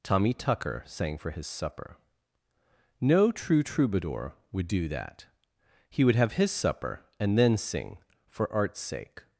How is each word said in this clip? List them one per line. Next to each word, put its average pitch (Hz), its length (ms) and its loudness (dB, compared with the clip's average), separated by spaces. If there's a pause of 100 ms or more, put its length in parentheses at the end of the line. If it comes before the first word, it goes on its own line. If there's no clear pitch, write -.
Tommy 101 300 2
Tucker 73 520 -4
sang 78 320 -6
for 80 160 -8
his 78 160 -10
supper. - 500 -10 (1040)
No 180 300 6
true 156 320 2
troubadour 82 720 -2 (160)
would 92 180 -4
do 87 200 0
that. 60 400 -8 (640)
He 139 140 0
would 120 120 6
have 120 180 2
his 190 180 0
supper, - 500 -4 (180)
and 104 180 2
then 120 200 6
sing 69 420 -8 (280)
for - 240 -4
Art's 104 280 -2
sake. - 460 -12 (140)